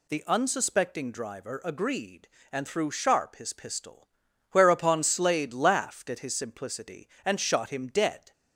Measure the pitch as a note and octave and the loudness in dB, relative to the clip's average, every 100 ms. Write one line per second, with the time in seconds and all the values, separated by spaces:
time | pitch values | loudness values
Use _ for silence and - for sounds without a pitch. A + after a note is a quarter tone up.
0 | _ D3+ - G3 C4 C4+ - G3+ F3+ E3 | _ -8 0 0 0 -2 0 2 0 -4
1 | B2+ A2 A2 G2 G2 C3 F3 C#3+ A3+ B3 | -8 -6 -8 -8 -10 -8 -8 -4 -2 -2
2 | G2+ F2+ _ _ _ C3+ C#3 E3+ D#3 - | -8 -16 _ _ _ -6 -4 -2 -2 0
3 | - G#3 E2 - A#2 - A2+ - - - | 2 2 0 -10 -12 -10 -10 -10 -10 -20
4 | _ _ _ _ _ F#3+ F#3 F3 E3 D#3+ | _ _ _ _ _ 6 6 6 4 2
5 | D3 - F3+ E3+ C#3 B2 D#3+ F#3 - - | 0 0 2 0 -2 2 2 2 -2 -12
6 | - A#2+ C3 - A#2+ - B2 - G#2+ F#2+ | -10 -10 -6 -6 -8 -10 -10 -10 -12 -18
7 | - _ F#3+ G3 - C3+ A2+ C3+ B2+ - | -20 _ -4 -2 0 0 0 -8 -2 0
8 | G#3 E2 - _ _ | 0 -2 -20 _ _